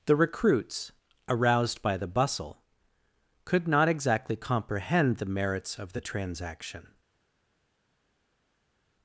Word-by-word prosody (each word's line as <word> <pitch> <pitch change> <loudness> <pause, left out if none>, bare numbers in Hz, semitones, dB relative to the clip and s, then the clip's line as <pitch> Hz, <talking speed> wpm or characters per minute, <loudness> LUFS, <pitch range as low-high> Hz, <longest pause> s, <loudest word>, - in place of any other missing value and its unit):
The 150 - +7
recruits, 165 +1 +1 0.4
aroused 120 -1 +2
by 100 -2 +1
the 100 +1 -5
bustle, 125 +10 -1 0.9
could 180 -1 +1
not 155 0 +5
exactly 130 -9 +1
comprehend 125 - 0
the 105 - -6
merits 95 0 -3
of 100 -3 -12
the - - -5
transaction. 90 -4 -8
115 Hz, 100 wpm, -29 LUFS, 100-145 Hz, 0.9 s, The